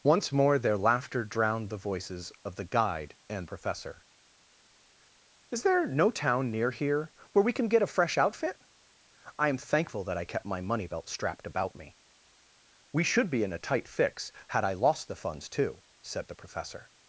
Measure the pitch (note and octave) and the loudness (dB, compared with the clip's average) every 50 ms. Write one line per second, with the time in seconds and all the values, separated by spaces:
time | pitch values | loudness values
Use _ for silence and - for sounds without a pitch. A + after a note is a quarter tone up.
0 | - C#3 D#3+ G3+ - - C#3 C#3 C#3 C#3+ C#3+ C#3 A2+ A2 G#2+ G2+ F#2+ A2 A#2+ B2 | 6 6 6 6 2 0 2 4 4 4 4 4 2 2 2 4 4 4 4 4
1 | B2 - - B2+ A2+ G#2+ - A2+ A2 G#2+ A2 A2+ A2 G2+ A2 G2 - G#2 G2 F#2 | 0 -4 -4 -4 -4 -2 0 2 2 2 2 0 -4 -6 -8 -6 -2 -2 -2 -2
2 | - - F#2 F2+ E2+ - - _ _ G2+ F2+ - F#2+ - - A#2 A2+ G2+ E2+ D#2+ | -4 -8 -10 -10 -10 -12 -14 _ _ -10 -8 -8 -8 0 2 2 2 2 -2 -4
3 | D2+ D2 - _ _ - G#2+ G2 F2 - G2 - - G#2 F2+ - - D2+ - - | -8 -10 -14 _ _ -8 -8 -8 -6 -8 -10 -6 -4 -4 -4 -4 -8 -12 -12 -14
4 | _ _ _ _ _ _ _ _ _ _ _ _ _ _ _ _ _ _ _ _ | _ _ _ _ _ _ _ _ _ _ _ _ _ _ _ _ _ _ _ _
5 | _ _ _ _ _ _ _ _ _ _ A#3+ A#3 - F#4+ F#4 F4+ E4+ G#3 C3 C#3 | _ _ _ _ _ _ _ _ _ _ -8 0 4 4 4 4 2 2 2 4
6 | E3+ A3+ A#3+ - D3+ C#3 B2 B2+ C3+ A#2+ A2 A2 A#2 B2 A#2 - D3 C#3+ C#3+ D3 | 4 4 2 0 0 0 0 0 0 -2 -2 0 -2 -2 -2 -2 -2 0 0 -2
7 | D#3 - _ - - - _ G3+ G3+ A#3+ A#3 - A#3 G#3+ A3 A3+ G#3 - - - | -2 -6 _ -20 -20 2 _ 4 4 4 2 0 0 2 4 2 2 2 2 2
8 | F3 D#3+ - D3+ C#3 G3+ - - - F4+ - _ _ _ _ _ _ _ _ _ | 2 2 4 2 2 2 2 -2 -6 -6 -6 _ _ _ _ _ _ _ _ _
9 | _ _ _ _ - - - - D3+ D3+ C3+ B2 - - - D3+ E3 - - G#2+ | _ _ _ _ -20 -16 -2 0 0 0 0 -2 -2 0 0 0 0 0 -6 -6
10 | F#2 F#2+ F2 F2 F2 - - - - G2+ F#2+ F2+ F#2 G2+ A#2 A2+ F#2+ E2+ E2+ E2 | -4 -4 -4 -4 -4 -4 -6 -6 -4 -4 -6 -4 -2 -2 -2 -2 -2 -4 -6 -8
11 | - - - - - F2+ D#2+ - - - - F#2 F#2 F#2 - E2+ D#2+ C#2+ - _ | -8 -8 -8 -4 -4 -4 -4 -4 -12 -6 -2 -2 -2 -2 -4 -10 -18 -18 -20 _
12 | _ _ _ _ _ _ _ _ _ _ _ _ _ _ _ _ _ _ - D3+ | _ _ _ _ _ _ _ _ _ _ _ _ _ _ _ _ _ _ -2 0
13 | E3+ - - A#3 B3+ F3 C#3 A#2 G#2 F#2+ F2 E2+ - - C#3 A#2+ - - - - | 0 2 2 2 2 2 0 0 0 0 -4 -8 -2 -2 -2 -2 -2 -4 0 0
14 | D3 - - - - - - - - - - A#2+ G2+ G2 G2 F2+ A2+ C#3+ D#3 - | 0 0 0 -6 -14 -14 -14 -18 -14 -2 -2 0 0 0 0 2 2 2 2 0
15 | - - F#2 - - F2 D#2+ C#2+ - - - - C3+ D#2+ - - _ _ _ _ | -6 -12 -12 -6 -6 -6 -6 -6 -12 -6 -2 -2 -2 -2 -4 -10 _ _ _ _
16 | - - - F2+ - - E2 - - E2 - E2 D#2+ - - - - _ _ _ | -14 -8 -8 -8 -8 -8 -14 -18 -18 -10 -10 -10 -10 -8 -12 -16 -16 _ _ _
17 | _ | _